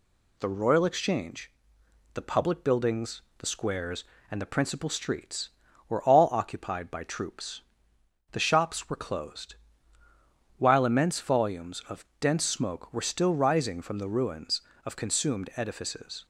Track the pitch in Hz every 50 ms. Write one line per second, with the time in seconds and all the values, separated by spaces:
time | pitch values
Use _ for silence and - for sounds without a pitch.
0 | _ _ _ _ _ _ _ _ - 98 98 98 107 117 143 165 175 175 - -
1 | - - 185 123 85 82 - - - - _ _ _ _ _ _ _ _ _ _
2 | _ _ _ - - - - 113 - 175 175 - _ 143 127 123 120 117 113 113
3 | 117 - - - _ _ _ _ - - - - - 107 95 92 87 87 90 -
4 | - - - - _ _ - 104 98 - - 147 139 - - 139 - 160 - -
5 | - - 107 - - _ - - - - _ _ _ _ _ - _ _ 113 -
6 | - 131 131 151 165 - 123 113 - - - - - - 92 90 87 85 - 82
7 | 82 - - - 101 82 - - - - - - _ _ _ _ _ _ _ _
8 | _ _ _ _ _ _ - 110 - - 214 - 170 160 - - - - - -
9 | - - 101 82 76 - - - - - - - _ _ _ _ _ _ _ _
10 | - _ _ _ _ _ _ _ _ _ - - 131 127 131 135 127 120 117 131
11 | 151 175 - - - - 135 123 113 104 95 85 85 87 90 - - - 104 -
12 | - _ _ _ - 143 156 165 - - - - 120 98 87 - - - - 117
13 | - - - - 175 180 170 143 135 131 160 165 131 113 87 87 - - 104 101
14 | 98 98 104 123 131 104 78 78 - - - - _ - - _ _ - - -
15 | - 104 - - - 156 123 98 92 - - - 113 107 - - 90 - - -
16 | - - - - -